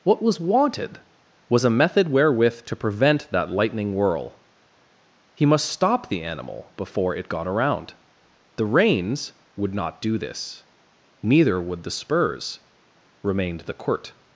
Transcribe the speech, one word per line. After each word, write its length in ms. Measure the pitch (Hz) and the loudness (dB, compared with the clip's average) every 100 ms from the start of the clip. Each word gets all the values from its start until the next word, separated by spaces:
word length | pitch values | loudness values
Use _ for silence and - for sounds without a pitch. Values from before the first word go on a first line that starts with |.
What 180 | 175 220 | 2 2
was 180 | 226 196 | 2 0
wanted 600 | 170 233 285 - - - _ _ _ _ _ | 0 2 2 -2 -10 -12 _ _ _ _ _
was 160 | 120 | 2
a 60 | 123 | 4
method 400 | 113 165 208 175 | 4 4 4 4
wherewith 560 | 135 151 117 117 117 | 4 4 4 2 2
to 100 | - | -10
prevent 540 | - 110 104 139 147 - | -6 -4 2 2 2 0
that 200 | 92 85 | -2 0
lightning 420 | 92 110 113 104 | 0 0 -2 -4
whirl. 460 | 98 101 80 62 - _ _ _ _ _ _ _ _ _ | 0 0 0 -6 -14 _ _ _ _ _ _ _ _ _
He 100 | _ | _
must 240 | 147 151 - | 4 4 0
stop 400 | - 190 240 - | 0 0 0 -2
the 140 | 90 | -6
animal 500 | 82 78 64 52 - - | -6 -8 -10 -12 -14 -12
before 380 | 95 - 92 | -6 -2 -2
it 140 | 87 - | -2 -4
got 180 | 82 85 | -6 -2
around. 460 | 101 139 92 82 - _ _ _ _ _ | 0 0 -2 -6 -20 _ _ _ _ _
The 100 | - | -4
reins 680 | 107 135 220 123 90 143 - _ _ | 2 4 4 2 -2 -6 -8 _ _
would 200 | - 101 | -6 -4
not 260 | 98 82 - | -2 -6 -4
do 160 | 110 110 | -2 -2
this. 460 | 65 - - - _ _ _ _ _ _ | -4 -10 -12 -16 _ _ _ _ _ _
Neither 400 | 107 151 143 92 | 2 4 4 2
would 220 | 87 87 | -2 -8
the 80 | 87 | -8
spurs. 680 | - - 160 120 65 - - _ _ _ _ _ _ | -10 -4 -2 0 -4 -12 -14 _ _ _ _ _ _
Remained 400 | 101 95 90 82 | -4 -2 -2 -6
the 120 | - | -10
quirt. 400 | - - 110 - _ _ | -8 -4 -4 -6 _ _